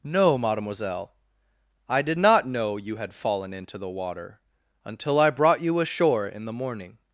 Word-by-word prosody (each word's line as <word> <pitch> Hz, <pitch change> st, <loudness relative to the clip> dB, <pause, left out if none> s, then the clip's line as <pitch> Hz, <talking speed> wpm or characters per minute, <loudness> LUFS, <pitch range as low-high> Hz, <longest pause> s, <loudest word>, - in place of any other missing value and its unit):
"No, 180 Hz, +2 st, +4 dB
Mademoiselle; 105 Hz, -5 st, -4 dB, 0.7 s
I 130 Hz, +2 st, +2 dB
did 160 Hz, +4 st, -2 dB
not 210 Hz, -4 st, +6 dB
know 110 Hz, -5 st, -3 dB
you 105 Hz, +2 st, -8 dB
had 105 Hz, -3 st, -9 dB
fallen 95 Hz, -2 st, -4 dB
into 95 Hz, +2 st, -12 dB
the 95 Hz, -2 st, -9 dB
water 90 Hz, -2 st, -9 dB, 0.5 s
until 140 Hz, +8 st, -1 dB
I 155 Hz, 0 st, +7 dB
brought 155 Hz, +5 st, +4 dB
you 170 Hz, 0 st, 0 dB
ashore 160 Hz, -, +2 dB
in 105 Hz, +2 st, -11 dB
the 110 Hz, -, -8 dB
morning." 115 Hz, -5 st, -9 dB
110 Hz, 170 wpm, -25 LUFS, 100-150 Hz, 0.7 s, I